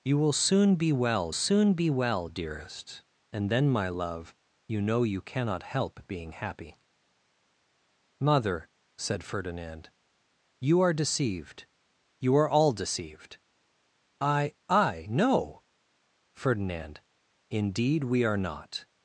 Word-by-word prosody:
You 140 +2 +2
will 150 0 +3
soon 195 +6 +5
be 165 -2 +1
well 115 - +1
soon 200 - +4
be 170 -2 0
well, 120 - 0
dearest, 80 -2 -10 0.3
and 100 -1 -3
then, 135 +5 +3
my 110 -8 +1
love, 85 -2 -7 0.3
you 110 -2 -3
know 115 +4 +1
you 100 -5 -1
cannot 120 0 -4
help - - -5
being 85 -5 -10
happy.' - - -10 1.4
'Mother,' 120 - +1 0.3
said - - -3
Ferdinand, 85 -5 -9 0.7
'you 165 +7 +4
are 180 -2 +4
deceived; 120 - -2 0.5
you 130 +1 +2
are 150 +1 +5
all 150 -1 +5
deceived: 90 -5 -6 0.8
I 145 +1 +1
I' 185 - +3
'No! - - +1 0.7
Ferdinand, 90 - -3 0.5
indeed 115 - 0
we 125 0 +2
are 105 -3 +1
not. 85 -6 -6
115 Hz, 120 wpm, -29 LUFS, 90-145 Hz, 1.4 s, soon